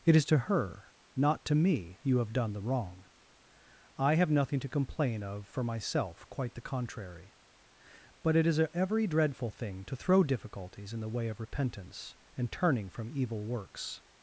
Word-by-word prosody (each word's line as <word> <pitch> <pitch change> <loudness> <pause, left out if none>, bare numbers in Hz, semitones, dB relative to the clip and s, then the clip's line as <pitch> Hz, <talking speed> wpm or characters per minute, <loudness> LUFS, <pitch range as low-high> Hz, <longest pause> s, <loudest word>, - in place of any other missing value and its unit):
It 165 -1 +8
is 155 -2 +8
to 155 - +6
her, 120 - -1 0.3
not 145 +3 +2
to 150 - +3
me, 145 - +2
you 130 -3 +4
have 115 -2 -1
done 115 -4 0
the 105 - -6
wrong. 100 -6 -3 0.9
I 140 +3 +4
have 175 -1 +4
nothing 140 -2 +3
to 135 - -5
complain 130 -6 -1
of 100 +1 -7
for 125 - -4
myself 115 -2 -2
quite 125 -3 -5
the 120 - -9
contrary. 115 -9 -7 0.9
But 160 0 +4
it 165 0 +6
is 160 -1 +3
a 160 0 +2
every 210 +5 +2
dreadful 150 - +1
thing 100 -4 -8
to 130 - -6
throw 190 +7 +6
difficulties 100 - -5
in 115 - -5
the 110 - -5
way 115 0 -2
of 110 0 -6
repentance 110 -5 -5 0.2
and 120 -2 -2
turning 130 - +1
from 115 +5 -8
evil 115 -6 -3
works." 115 -3 -6
125 Hz, 180 wpm, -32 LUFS, 110-150 Hz, 0.9 s, It